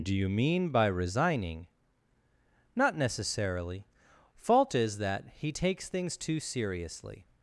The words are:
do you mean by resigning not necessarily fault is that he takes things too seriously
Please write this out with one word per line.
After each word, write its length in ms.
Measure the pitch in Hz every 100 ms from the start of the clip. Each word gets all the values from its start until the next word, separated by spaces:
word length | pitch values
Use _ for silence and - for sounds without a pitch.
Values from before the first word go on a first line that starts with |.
do 140 | 87
you 140 | 98 95
mean 400 | 101 139 175 180
by 180 | 123 107
resigning 800 | 90 90 104 175 143 87 80 87 _ _ _ _ _ _ _ _ _ _
not 220 | 233 269 160
necessarily 880 | 127 - 104 - 98 90 87 92 - _ - - _
fault 380 | _ - 240 269
is 240 | 127 113 101
that 280 | 101 98 -
he 160 | - 151
takes 400 | 147 180 185 -
things 280 | 185 180 -
too 220 | - 160
seriously 880 | - 127 104 90 85 - - 101 - _